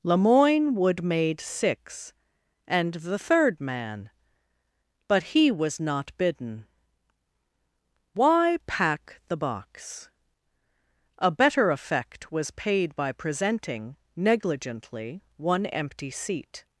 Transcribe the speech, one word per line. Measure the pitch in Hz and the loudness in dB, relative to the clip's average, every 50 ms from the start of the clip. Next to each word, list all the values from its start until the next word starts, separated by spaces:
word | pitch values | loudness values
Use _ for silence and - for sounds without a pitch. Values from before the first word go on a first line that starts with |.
| - | 2
Lemoyne | 170 175 185 190 220 240 269 285 294 302 302 302 294 254 | 2 2 4 6 6 6 6 6 6 4 4 2 2 2
would | 202 185 185 180 175 170 | 2 2 2 2 0 -2
made | 180 165 165 160 160 156 - | -2 0 2 0 0 -2 -4
six, | - - - - - 190 123 _ _ - - - - - _ _ _ _ _ _ _ _ _ _ _ | -8 -12 -6 -2 0 0 -2 _ _ -18 -16 -16 -16 -18 _ _ _ _ _ _ _ _ _ _ _
and | - 175 180 170 170 165 | -2 -2 0 0 -2 -4
the | 170 160 175 190 202 | -8 -6 -6 -6 -6
third | - - 330 330 311 254 170 _ | 0 2 4 4 4 2 0 _
man; | 139 135 127 123 117 110 107 101 101 113 _ _ _ _ _ _ _ _ _ _ _ _ _ _ _ _ _ _ _ | -6 -6 -4 -6 -6 -8 -8 -10 -12 -16 _ _ _ _ _ _ _ _ _ _ _ _ _ _ _ _ _ _ _
but | _ 202 190 175 | _ 0 0 0
he | - - 311 311 285 | 2 4 4 4 4
was | 220 151 156 156 - - | 4 2 -2 -2 -2 -2
not | 160 156 143 139 139 - - | -2 -2 -2 -2 -4 -6 -4
bidden. | - 180 175 156 _ 127 117 110 110 107 _ _ _ _ _ _ _ _ _ _ _ _ _ _ _ _ _ _ _ _ _ _ _ _ _ _ _ _ _ _ | 0 0 0 0 _ -10 -10 -10 -12 -14 _ _ _ _ _ _ _ _ _ _ _ _ _ _ _ _ _ _ _ _ _ _ _ _ _ _ _ _ _ _
Why | 196 254 302 330 339 339 339 349 330 _ | 2 4 4 6 4 4 2 0 -2 _
pack | - - - 190 160 151 - _ - - _ _ | -6 -2 0 0 0 0 -2 _ -20 -20 _ _
the | _ 175 | _ -6
box? | 151 151 135 117 98 - _ - - - - - - - _ _ _ _ _ _ _ _ _ _ _ _ _ _ _ _ _ _ _ _ _ _ - | -4 -2 -4 -4 -6 -10 _ -20 -20 -18 -16 -16 -18 -18 _ _ _ _ _ _ _ _ _ _ _ _ _ _ _ _ _ _ _ _ _ _ -2
A | - 180 | 0 0
better | 156 - 262 285 - 285 233 180 | 4 4 4 4 6 4 2 2
effect | 147 135 - - 160 131 120 _ - - - - | 2 0 -2 -2 -2 -2 -2 _ -16 -20 -14 -6
was | 160 160 151 - | -4 -4 -4 -4
paid | - - - 208 202 196 180 156 - | -8 -8 -4 -2 0 0 0 -2 -4
by | - 143 135 | -4 -4 -4
presenting, | 131 - - 160 147 139 190 202 226 220 - - 123 110 107 117 139 _ _ _ _ | -6 -6 -6 -6 -4 -2 -2 -2 -2 -2 -4 -8 -8 -8 -8 -12 -14 _ _ _ _
negligently, | 165 185 214 233 220 - 185 147 135 - 131 117 113 - - - 113 110 117 143 196 _ _ _ | 0 2 2 2 2 2 -2 -4 -2 -4 -10 -10 -10 -12 -12 -10 -8 -8 -8 -10 -12 _ _ _
one | - 147 170 180 185 202 | -6 -2 0 0 0 0
empty | - - 156 151 139 - - 143 135 | -4 -4 -6 -6 -6 -8 -10 -12 -12
seat. | - - - - 185 139 - _ - - _ _ _ _ | -10 -10 -8 -6 -6 -6 -8 _ -20 -20 _ _ _ _